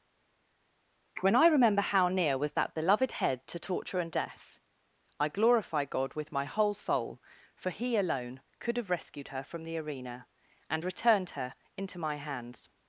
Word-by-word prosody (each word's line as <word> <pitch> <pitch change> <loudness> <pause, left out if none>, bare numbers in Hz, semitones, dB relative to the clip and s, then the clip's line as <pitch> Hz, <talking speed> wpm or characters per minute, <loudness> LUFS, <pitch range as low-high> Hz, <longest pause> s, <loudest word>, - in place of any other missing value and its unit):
When 195 +3 +5
I 320 +7 +9
remember 235 -11 +6
how 190 -3 +3
near 175 -7 +2
was 145 +2 -2
that - - 0
beloved 200 +11 +3
head 130 0 -1
to 170 - -6
torture 185 +1 -3
and 165 -2 -2
death, - - -5 0.6
I 150 - +2
glorify 210 -5 +3
God 135 -1 -2
with 150 0 -6
my 140 -2 -1
whole 210 +6 +1
soul, - - -2 0.3
for 185 - -4
He 235 +5 -1
alone 130 -9 -1 0.2
could 235 0 -2
have 220 -7 -3
rescued 155 -5 -4
her 135 0 -5
from 165 +3 -9
the 165 0 -4
arena 125 -5 -7 0.4
and 160 +3 -1
returned 190 +1 +3
her 130 -3 -5 0.2
into 195 -2 -4
my 155 -2 -2
hands. 125 -6 -5
165 Hz, 170 wpm, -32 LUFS, 140-200 Hz, 0.6 s, I